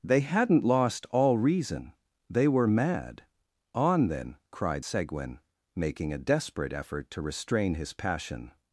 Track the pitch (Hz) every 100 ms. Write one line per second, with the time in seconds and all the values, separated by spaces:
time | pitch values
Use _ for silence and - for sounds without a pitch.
0 | 120 135 143 196 240 160 110 131 123 -
1 | - 123 135 117 131 185 135 73 62 -
2 | _ _ _ 120 143 127 117 107 151 143
3 | 60 58 _ _ _ _ _ 117 156 180
4 | 107 73 62 - _ - 90 71 - 104
5 | 82 76 65 62 _ _ _ - 80 -
6 | 78 71 67 151 - - 69 71 76 76
7 | 67 - 76 76 - 113 95 80 76 -
8 | 98 80 - 60 60 _ _